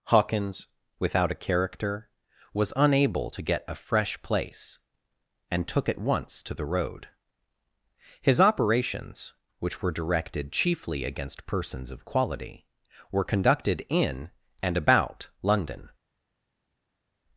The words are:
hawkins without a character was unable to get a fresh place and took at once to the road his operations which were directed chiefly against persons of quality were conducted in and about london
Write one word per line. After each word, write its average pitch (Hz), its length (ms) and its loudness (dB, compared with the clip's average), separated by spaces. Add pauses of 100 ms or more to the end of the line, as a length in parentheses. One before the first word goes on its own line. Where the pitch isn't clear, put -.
hawkins 104 600 2 (320)
without 90 320 2
a 80 100 -8
character 101 680 -2 (440)
was 104 220 0
unable 135 540 4
to - 140 -8
get 82 240 0
a - 80 -8
fresh - 480 -2
place - 560 -4 (720)
and 90 160 0
took - 220 0
at - 100 -4
once 107 440 -2
to - 120 -6
the 78 100 -4
road 76 420 -4 (1120)
his 131 200 4
operations 123 920 2 (260)
which - 240 -4
were 90 80 2
directed 80 600 -2
chiefly 80 540 -2
against 69 420 -8
persons 71 440 -4
of 64 140 -12
quality 76 600 -4 (440)
were 98 140 0
conducted 101 640 2
in - 420 -2 (300)
and 90 160 0
about 85 520 2 (120)
london 87 480 0 (1500)